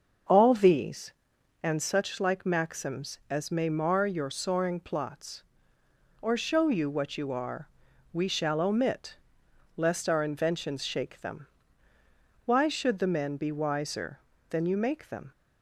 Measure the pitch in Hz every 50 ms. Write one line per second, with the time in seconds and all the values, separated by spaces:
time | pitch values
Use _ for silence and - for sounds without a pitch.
0 | _ _ _ _ _ - 180 196 220 247 254 208 196 180 165 131 104 110 - -
1 | - - _ _ _ _ _ _ _ _ _ _ - 165 156 156 - - - 196
2 | 202 - - - 196 185 190 190 - 190 175 165 160 160 - - - 143 127 127
3 | 143 - - - _ _ 139 151 - - 175 165 165 165 156 156 156 165 185 190
4 | 202 202 185 151 143 135 - - - 190 185 180 185 180 175 175 _ - - 151
5 | 135 - - _ - - - - _ _ _ _ _ _ _ _ _ _ _ _
6 | _ _ _ _ - 220 233 226 - - 320 320 320 311 247 170 147 143 143 151
7 | 143 - - - 147 135 127 123 123 123 120 131 151 - _ - - _ _ -
8 | _ _ - 170 185 190 - - 170 151 151 156 170 196 214 226 262 220 - -
9 | - - - - _ _ _ _ _ _ _ - - _ _ - 160 165 175 -
10 | - - 165 156 151 151 147 147 160 160 175 - - 151 143 131 - - - 143
11 | 127 - - - - - - - 139 _ _ _ _ _ _ _ _ _ _ _
12 | _ _ _ _ _ _ _ _ _ - 240 262 294 311 285 - - 254 220 185
13 | 196 185 175 156 143 143 143 143 151 151 151 147 151 147 143 147 151 - - 113
14 | 87 - - - _ _ _ _ _ _ - 160 165 175 190 202 220 254 311 -
15 | - - - 101 - 131 _ _ _ _ _ _